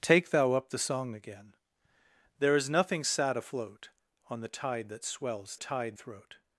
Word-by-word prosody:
Take 170 +1 +7
thou 135 -5 +5
up 130 0 0
the 130 - -5
song 130 -4 -1
again: 105 -1 -16 0.9
There 140 0 +5
is 145 -1 +3
nothing 180 0 +2
sad 135 -3 +2
afloat 115 -4 -8 0.4
On 120 -1 -7
the 115 - -7
tide 120 -5 -5
that 110 +1 -11
swells 110 -7 -5
tide 120 -6 -5
throat! 105 - -17
130 Hz, 165 wpm, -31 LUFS, 110-145 Hz, 0.9 s, Take